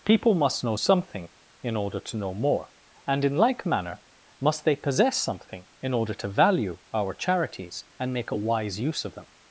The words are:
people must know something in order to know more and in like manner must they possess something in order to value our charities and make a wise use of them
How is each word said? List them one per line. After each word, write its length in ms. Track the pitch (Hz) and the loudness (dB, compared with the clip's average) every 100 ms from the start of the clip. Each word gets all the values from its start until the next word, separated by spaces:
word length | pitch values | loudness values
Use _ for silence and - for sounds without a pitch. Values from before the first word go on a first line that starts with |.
people 300 | - 220 233 | 4 4 6
must 300 | 185 143 - | 4 2 0
know 140 | 120 | -2
something 540 | 107 - 185 - 101 85 _ _ _ | 0 2 2 2 -10 -12 _ _ _
in 140 | 123 | -2
order 240 | 113 101 104 | -2 -2 -4
to 160 | - | -6
know 180 | 110 98 | -4 -4
more 360 | 95 139 104 - _ _ - | 0 0 0 -2 _ _ -12
and 200 | - 139 | -2 2
in 100 | 139 | 2
like 300 | 143 233 254 | 4 2 2
manner 360 | 180 117 87 90 _ _ - - | -2 -2 -2 -10 _ _ -20 -2
must 240 | 139 - | 0 2
they 140 | - 147 | 0 0
possess 400 | 147 135 254 - | 0 2 2 2
something 500 | - 98 - 92 90 - | -4 -6 -10 -16 -16 -8
in 120 | 131 | -2
order 200 | 123 110 | 0 0
to 160 | 101 107 | -4 -4
value 500 | 101 185 180 98 82 - | 4 4 4 -2 -4 -6
our 200 | 110 98 | -2 -2
charities 720 | - - 185 151 - 87 - - - | -4 -2 0 -2 -6 -12 -12 -16 -6
and 160 | 127 | -4
make 160 | 123 117 | -4 -4
a 60 | 107 | -4
wise 420 | 107 113 107 92 | 0 -2 -2 -2
use 260 | 131 - | -4 -4
of 120 | 104 | -8
them 140 | 98 90 _ - | -12 -20 _ -20